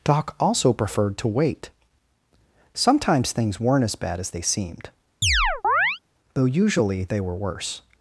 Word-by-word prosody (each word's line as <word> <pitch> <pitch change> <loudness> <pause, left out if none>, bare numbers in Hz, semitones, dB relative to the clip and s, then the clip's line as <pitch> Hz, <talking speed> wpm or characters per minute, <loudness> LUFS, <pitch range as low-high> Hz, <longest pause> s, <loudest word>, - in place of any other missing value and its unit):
Doc 150 +1 +1
also 205 - +3
preferred 105 -2 -2
to 115 - -2
wait. 135 +9 -1 1.0
Sometimes 200 - +3
things 110 -4 -3
weren't 130 +3 +3
as 110 - -2
bad 85 -1 -6
as 95 +1 -6
they 85 - -9
seemed, 90 -1 -3 1.5
though 130 - +2
usually 130 - +1
they 105 +2 -3
were 90 -2 -5
worse. 95 0 -6
110 Hz, 135 wpm, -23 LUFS, 95-140 Hz, 1.5 s, also